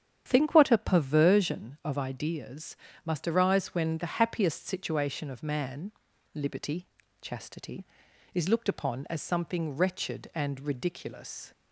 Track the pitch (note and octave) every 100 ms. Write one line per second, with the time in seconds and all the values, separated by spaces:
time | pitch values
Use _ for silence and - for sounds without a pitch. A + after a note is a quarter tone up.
0 | _ _ - C4 D4 D#4+ C#4+ A3 - F3+
1 | C3+ D#3 E3 G#3 F3+ A#2 A2 D3 D#3 C#3
2 | C3+ C3 D3+ E3 B2 C#3+ - - - -
3 | D#3+ D3+ - E3 F#3 G3 - F3 D#3+ D#3+
4 | D#3+ - A3+ - F3+ - - F#3 - D#3
5 | C#3+ - D3 B2+ D3+ D3+ C3+ C3 G3 _
6 | _ _ _ D#3 C#3 - - E3+ - _
7 | _ _ - - - - - B2 - _
8 | _ _ _ F#3 D#3 A3+ - - C3+ A#2+
9 | - D#3+ - F3 E3+ F3 D#3+ C3+ F#3 F#3
10 | - A2+ - E3 C#3+ C3 D3 B2+ F3 -
11 | - - - - - _ _